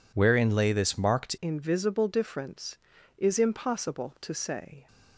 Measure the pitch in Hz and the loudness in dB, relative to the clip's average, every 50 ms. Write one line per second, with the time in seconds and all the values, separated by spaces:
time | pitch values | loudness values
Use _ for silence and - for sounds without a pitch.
0 | _ - _ 101 98 110 120 120 117 113 104 107 107 107 104 104 95 - - - | _ -6 _ 4 6 6 6 6 4 4 4 4 2 4 2 2 0 0 0 0
1 | 98 101 117 127 - - - - - 165 156 151 143 160 165 185 190 214 196 226 | 2 2 2 0 -2 -8 -10 -6 -6 -6 -6 -4 -2 0 0 0 0 -2 0 0
2 | 220 208 - 226 220 - - 143 135 135 - - - - - _ _ _ _ - | -2 0 0 -2 -2 -2 -6 -8 -8 -8 -12 -12 -14 -14 -14 _ _ _ _ -20
3 | - _ _ - 196 196 190 214 226 226 220 - - 254 233 220 - - - - | -20 _ _ 0 0 0 4 4 2 2 2 -2 -2 -4 -4 -2 -4 -6 -6 -6
4 | 123 139 - _ - - 160 - - - 147 110 - - 147 139 - _ - - | -8 -8 -10 _ -10 -8 -8 -6 -4 -6 -6 -6 -6 -12 -18 -20 -20 _ -20 -20
5 | - - - | -20 -20 -20